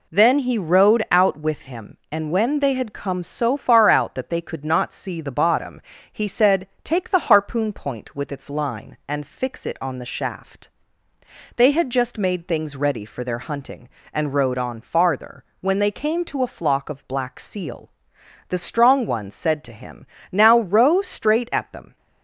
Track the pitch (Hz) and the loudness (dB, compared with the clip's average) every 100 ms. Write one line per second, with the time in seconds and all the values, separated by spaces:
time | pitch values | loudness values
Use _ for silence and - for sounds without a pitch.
0 | _ 170 226 285 247 233 160 180 202 226 | _ 4 4 4 0 -2 2 4 6 4
1 | - 180 190 - 156 151 - 123 104 - | 2 2 2 0 -4 -4 -10 -12 -14 -20
2 | _ 160 156 175 240 294 277 262 233 - | _ -6 -2 0 2 2 0 0 -4 -6
3 | 196 180 175 - 233 277 - 233 208 147 | -4 -4 -4 -2 0 0 4 4 6 4
4 | 120 - - 170 170 147 151 165 - - | 2 -6 -4 -6 -4 -8 -2 0 0 -4
5 | - 170 143 131 165 147 - 71 - - | -4 -6 -4 0 2 0 -4 -14 -20 -20
6 | - - 208 - 208 190 185 _ - 349 | -18 -6 -4 2 4 2 -2 _ -2 -2
7 | - 359 - 202 - 233 220 - 143 117 | 0 -2 4 2 4 -4 -4 -6 -8 -8
8 | - 139 143 139 - 147 143 110 92 - | -10 -8 -6 -6 -6 -4 -4 -6 -12 -18
9 | - 147 143 - 262 - 143 - 131 127 | -8 -8 -8 -6 -6 -4 -8 -6 -8 -8
10 | 120 - 131 101 - - - _ _ _ | -8 -6 -6 -6 -18 -20 -20 _ _ _
11 | _ _ _ - - - 254 285 269 247 | _ _ _ -20 -16 2 2 4 0 0
12 | 240 - 185 180 170 160 156 139 147 127 | -2 -2 -2 -2 -2 -4 -4 -2 -2 -2
13 | 107 - 123 120 - 143 131 90 - _ | -8 -8 -4 -4 -4 -8 -8 -14 -16 _
14 | - 151 151 139 131 127 123 113 - 170 | -8 -4 -2 0 0 0 -4 -6 -4 0
15 | 180 143 - - _ _ 185 196 208 - | 2 0 -8 -18 _ _ -2 0 0 -2
16 | 302 339 339 277 254 - 160 139 - 135 | -2 -2 -4 -4 -4 -2 0 0 -2 -10
17 | _ 135 127 - - 208 165 - - _ | _ -6 -6 -4 -4 -4 -6 -8 -16 _
18 | _ _ - - _ 180 - - 240 277 | _ _ -20 -20 _ -2 -2 4 4 4
19 | 190 113 101 - 165 156 - 107 92 64 | 0 -4 -4 -2 0 -2 -6 -12 -14 -16
20 | - - - 185 220 240 190 208 262 349 | -20 -20 -6 4 6 6 4 4 4 4
21 | 392 - 214 220 233 131 - 73 - _ | 0 0 2 2 0 -4 -4 -14 -16 _
22 | _ _ | _ _